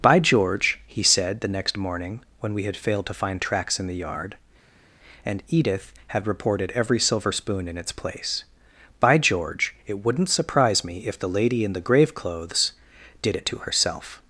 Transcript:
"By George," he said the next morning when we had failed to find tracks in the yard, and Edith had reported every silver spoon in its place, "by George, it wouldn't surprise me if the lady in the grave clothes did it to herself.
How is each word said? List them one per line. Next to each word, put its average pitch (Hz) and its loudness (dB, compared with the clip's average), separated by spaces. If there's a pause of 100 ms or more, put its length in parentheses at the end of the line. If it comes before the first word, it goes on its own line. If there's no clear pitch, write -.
"By 139 8
George," 101 2
he - -6
said 98 2
the 104 -2
next 98 -4
morning 90 -6 (180)
when 107 -4
we 101 -2
had 101 -4
failed 101 -2
to - -8
find 95 -4
tracks - -2
in 95 -4
the 90 -6
yard, 82 -8 (880)
and 101 -4
Edith 120 0 (160)
had 104 -2
reported 101 -2
every 120 2
silver - 0
spoon 95 -4
in 85 -8
its 85 -8
place, - -8 (560)
"by 135 6
George, 87 -2 (120)
it 101 -6
wouldn't 123 0
surprise 127 2
me 87 -10
if 104 -6
the 95 -4
lady 110 2
in 98 0
the 90 -4
grave 139 6
clothes 85 -4 (480)
did 101 0
it - -6
to - -6
herself. - -4 (100)